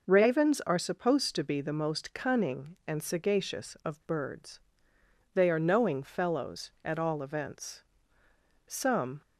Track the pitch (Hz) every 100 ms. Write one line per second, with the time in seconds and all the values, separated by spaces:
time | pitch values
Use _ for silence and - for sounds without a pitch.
0 | - 196 226 254 302 285 - 175 - 175
1 | 240 277 - - 143 143 139 151 151 156
2 | - - 262 254 165 135 143 180 - 156
3 | - 175 202 202 - - - - 165 147
4 | - 160 127 71 - - _ _ _ _
5 | _ _ _ 185 180 160 160 208 220 135
6 | 135 - 180 156 95 85 - _ 165 160
7 | 165 151 135 151 139 - - - _ _
8 | _ _ _ _ _ _ _ - 269 220
9 | 127 143 _